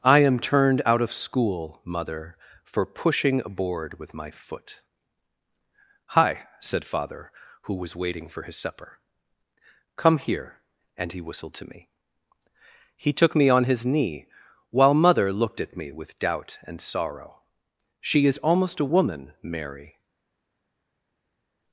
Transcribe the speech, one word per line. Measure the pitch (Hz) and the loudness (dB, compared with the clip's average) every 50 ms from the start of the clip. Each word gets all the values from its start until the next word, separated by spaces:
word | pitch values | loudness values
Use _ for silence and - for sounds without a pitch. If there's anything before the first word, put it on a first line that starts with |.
| - | 6
"I | 127 139 147 | 6 6 8
am | 147 139 131 120 | 6 6 4 0
turned | - - 143 143 135 135 131 127 - | 0 2 4 4 4 4 4 2 2
out | 117 117 117 | 2 2 2
of | 117 110 | 0 -2
school, | - - - - - 131 120 107 92 87 80 76 76 _ _ | -4 -8 -8 -4 0 0 0 0 0 -4 -6 -10 -12 _ _
mother, | 87 87 85 82 80 80 80 80 85 - _ - - - _ | -8 -6 -6 -4 -6 -6 -8 -10 -12 -18 _ -20 -20 -20 _
for | _ _ - 107 95 | _ _ -2 -2 -2
pushing | - _ - - 165 151 - - 139 135 131 | -2 _ -2 0 0 0 2 2 2 2 0
a | - 98 | -2 -4
board | 98 90 95 90 90 82 80 73 - 80 | -4 -4 -2 -2 -2 -4 -6 -8 -10 -14
with | 78 - - | -14 -12 -12
my | 76 78 78 | -12 -12 -12
foot." | - - - - 78 78 _ - - _ _ _ _ _ _ _ _ _ _ _ _ _ _ _ _ _ _ _ _ _ _ _ _ _ _ - | -14 -18 -14 -14 -14 -14 _ -20 -20 _ _ _ _ _ _ _ _ _ _ _ _ _ _ _ _ _ _ _ _ _ _ _ _ _ _ 0
"Hi," | - 165 127 98 73 - - _ _ _ | 2 4 4 4 0 -6 -12 _ _ _
said | - - - 87 - | -8 -4 -4 -4 -4
father, | - - 80 71 71 73 73 76 - _ - - - - _ | -4 -6 -6 -6 -6 -10 -16 -16 -18 _ -20 -20 -20 -20 _
who | _ - 101 | _ -6 -6
was | 92 90 85 - | -6 -6 -8 -6
waiting | 87 90 90 82 85 82 82 | -6 -4 -4 -4 -6 -10 -10
for | - 82 | -12 -12
his | 78 85 82 | -10 -10 -8
supper; | - - - _ - - - - _ _ _ _ _ _ _ _ _ _ _ _ _ _ _ _ _ _ _ _ | -6 -6 -8 _ -10 -20 -20 -20 _ _ _ _ _ _ _ _ _ _ _ _ _ _ _ _ _ _ _ _
"come | - - 165 160 143 | 4 4 4 4 4
here," | - - 98 73 65 - - _ _ _ _ _ _ _ _ | -2 -4 -4 -4 -6 -14 -20 _ _ _ _ _ _ _ _
and | - 90 87 | -8 -8 -8
he | 95 90 | -6 -10
whistled | 82 80 - - - 78 - | -10 -8 -10 -10 -10 -12 -14
to | - - - | -14 -16 -16
me. | - - _ _ _ _ _ _ _ _ _ _ _ _ _ _ _ _ _ - _ _ _ _ _ | -18 -20 _ _ _ _ _ _ _ _ _ _ _ _ _ _ _ _ _ -20 _ _ _ _ _
He | _ - 147 | _ -2 -2
took | 139 - - 156 - | 2 4 2 4 6
me | 156 143 135 | 4 6 6
on | 127 127 123 | 6 4 4
his | 123 131 113 117 | 2 0 0 0
knee, | 123 139 156 127 90 76 71 - _ _ - _ _ _ _ _ _ | 0 0 0 0 -2 -4 -8 -14 _ _ -20 _ _ _ _ _ _
while | - 127 135 139 147 | 2 4 6 6 6
mother | 151 165 175 170 120 101 98 98 | 6 6 6 6 4 2 0 0
looked | 104 113 110 _ - | 0 -2 -2 _ -8
at | 85 - - | -8 -8 -6
me | 90 80 71 | -10 -10 -10
with | 69 78 78 - - _ | -10 -12 -14 -14 -8 _
doubt | - 87 85 78 - - - - - | -2 -2 -2 -4 -8 -12 -20 -18 -14
and | - 85 85 | -12 -8 -6
sorrow. | - - - 92 82 78 73 69 67 - - _ _ _ _ _ _ _ _ _ _ _ _ _ | -4 -4 -2 -4 -4 -6 -8 -12 -16 -18 -20 _ _ _ _ _ _ _ _ _ _ _ _ _
"She | - - - 147 139 | -8 0 0 2 2
is | 139 131 - | 2 0 0
almost | - 151 170 185 185 180 - - | 0 2 2 2 2 0 -2 -4
a | 151 135 | -2 2
woman, | 156 185 175 104 78 71 67 73 - _ | 2 2 2 2 -2 -6 -12 -16 -20 _
Mary." | - 87 82 80 76 71 69 69 73 76 _ _ _ _ _ _ _ _ _ _ _ _ _ _ _ _ _ _ _ _ _ _ _ _ _ _ _ _ _ _ _ _ _ _ _ _ | -10 -8 -6 -6 -6 -8 -10 -14 -16 -20 _ _ _ _ _ _ _ _ _ _ _ _ _ _ _ _ _ _ _ _ _ _ _ _ _ _ _ _ _ _ _ _ _ _ _ _